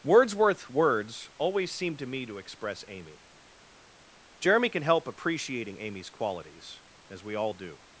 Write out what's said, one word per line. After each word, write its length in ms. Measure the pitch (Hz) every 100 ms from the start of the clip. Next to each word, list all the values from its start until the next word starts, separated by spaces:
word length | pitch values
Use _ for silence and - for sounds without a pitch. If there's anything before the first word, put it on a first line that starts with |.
Wordsworth's 640 | 135 214 254 202 214 180 -
words 600 | 131 160 110 107 113 - -
always 340 | 165 196 180
seem 240 | - 180 143
to 100 | 127
me 180 | 131
to 140 | 120 101
express 440 | - - 107 95 -
Amy. 340 | 95 80 76 - - - - - - - - - - - -
Jeremy 300 | 180 226 240
can 120 | 180
help 260 | 147 165 139
appreciating 680 | - 170 165 - 127 104 98
Amy's 320 | 107 98 90
qualities, 720 | - 110 87 78 82 - - - - -
as 160 | 92
we 120 | 104
all 180 | 107 110
do. 280 | 92 90 - - -